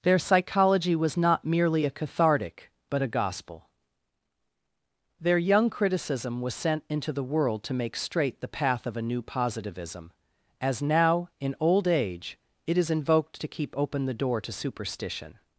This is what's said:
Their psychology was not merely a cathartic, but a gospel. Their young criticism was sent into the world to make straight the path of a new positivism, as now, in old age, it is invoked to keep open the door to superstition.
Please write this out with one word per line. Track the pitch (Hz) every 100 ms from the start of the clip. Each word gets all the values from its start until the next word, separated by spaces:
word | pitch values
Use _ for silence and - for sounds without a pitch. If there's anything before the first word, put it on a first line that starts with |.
Their | 180 185
psychology | - 185 - 196 190 190 175
was | 165 156
not | 175 170 170
merely | 160 165 175 160
a | 143
cathartic, | - 151 - 160 147 90 - - _ _
but | 139
a | 131
gospel. | 120 98 87 - 82 _ _ _ _ _ _ _ _ _ _ _ _ _ _ _ _
Their | 165 175
young | 175 202 233
criticism | - 196 180 - 131 123 120
was | 123
sent | - 160 156 _
into | 151 139
the | 139
world | 131 156 135 110
to | -
make | 127 117
straight | - - 175 139 -
the | 120
path | - 139 123 127
of | 110
a |
new | 113 123
positivism, | - 131 123 113 101 90 82 90 82 _ _ _ _ _
as | 131 123
now, | 143 160 165 170 175 _
in | 139 135
old | 160 190 180
age, | 165 101 87 - - _ _ -
it | 175
is | 165
invoked | 156 143 160 156 -
to | 156
keep | - 147 131
open | 143 139 131
the |
door | 113 135 117
to | -
superstition. | - 139 - 101 - 92 - 80 - _